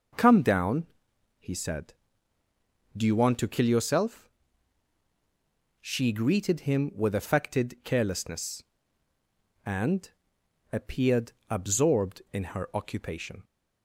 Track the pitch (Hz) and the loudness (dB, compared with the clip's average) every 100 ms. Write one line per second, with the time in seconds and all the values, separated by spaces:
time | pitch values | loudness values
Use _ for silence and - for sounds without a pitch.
0 | _ - 240 226 117 95 90 143 165 _ | _ 4 6 8 6 2 2 -2 -4 _
1 | _ _ _ _ - 90 - 78 - _ | _ _ _ _ -10 -8 -6 -8 -10 _
2 | _ _ _ _ _ _ _ _ _ 104 | _ _ _ _ _ _ _ _ _ -2
3 | 110 107 123 120 113 - 120 117 - 156 | 2 4 4 2 -2 0 2 2 2 0
4 | 220 - _ _ _ _ _ _ _ _ | 0 -6 _ _ _ _ _ _ _ _
5 | _ _ _ _ _ _ _ _ - - | _ _ _ _ _ _ _ _ -10 -2
6 | 127 107 117 202 196 165 - 139 143 95 | 0 2 2 2 0 -2 0 0 0 0
7 | 107 98 - 147 - 135 123 - - 127 | 0 0 0 -2 0 -2 -2 -6 -2 0
8 | 104 90 - 85 - - _ _ _ _ | 0 -4 -8 -10 -10 -12 _ _ _ _
9 | _ _ _ _ _ _ 104 95 120 190 | _ _ _ _ _ _ -6 -4 -2 -2
10 | - _ _ _ _ _ _ 113 - - | -6 _ _ _ _ _ _ -10 -8 -2
11 | 127 123 117 _ _ 107 98 101 151 123 | 2 2 -2 _ _ -6 -2 0 2 2
12 | 95 - - 101 90 95 90 104 - 104 | 0 -6 -8 -8 -6 -8 -6 -6 -6 -8
13 | - 82 - - - _ _ _ | -8 -10 -12 -14 -20 _ _ _